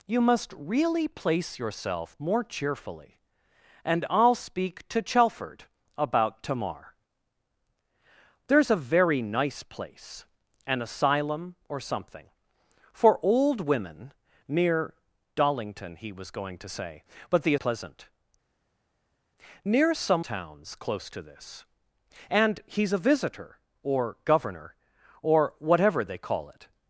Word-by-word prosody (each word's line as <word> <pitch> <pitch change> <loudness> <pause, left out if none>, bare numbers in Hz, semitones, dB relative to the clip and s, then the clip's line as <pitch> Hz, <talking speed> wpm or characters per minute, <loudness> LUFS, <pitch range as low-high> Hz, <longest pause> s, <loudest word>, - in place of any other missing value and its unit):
You 240 +4 +1
must 240 -1 +3
really 310 - 0
place 170 - -2
yourself 90 -7 -6
more 200 +11 0
cheerfully, 135 - -7 0.6
and 165 +1 0
I'll 240 +2 +6
speak 185 -5 -6
to 230 - 0
Chelford 235 -1 +2 0.4
about - - +1
Tamar. - - -6 1.5
There's 285 -1 +6
a 170 - +1
very 165 -3 +4
nice 120 +5 -2
place - - -13 0.4
an 130 -2 0
asylum, 145 +8 -1
or - - -6
something, - - -8 0.7
for 220 -2 +6
old 250 +5 +3
women 125 - -3 0.3
near 165 +1 +1 0.4
(Dollington 115 - -1
he 110 +1 -10
was 95 -1 -13
going 95 -3 -9
to - - -14
say, - - -9 0.3
but 175 -2 +4
the 150 -1 +3
pleasant) 115 - -6 1.5
near 280 +11 +4
some 185 - +1
towns 85 - -9
close - - -6
to - - -11
this, - - -17 0.7
and 215 0 +4
he's 210 -1 -1
a 200 +1 0
visitor, 285 +1 0 0.2
or 130 -5 -1
governor, 100 - 0 0.4
or 155 -2 +3
whatever 175 +7 +4
they - - -9
call - - -4
it. - - -24
160 Hz, 120 wpm, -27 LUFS, -, 1.5 s, I'll